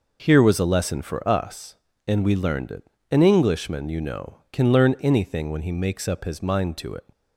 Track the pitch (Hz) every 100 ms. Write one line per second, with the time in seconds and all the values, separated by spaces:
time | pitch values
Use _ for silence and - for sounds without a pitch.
0 | _ _ - 151 113 98 87 90 - 73
1 | - - - 104 - - - _ _ _
2 | - 104 101 98 90 69 58 50 _ _
3 | _ 139 175 202 117 80 - 76 73 80
4 | 76 52 - - _ - 123 127 131 127
5 | 139 131 92 82 76 78 85 87 95 95
6 | - 87 92 78 92 98 90 78 62 50
7 | _ _ _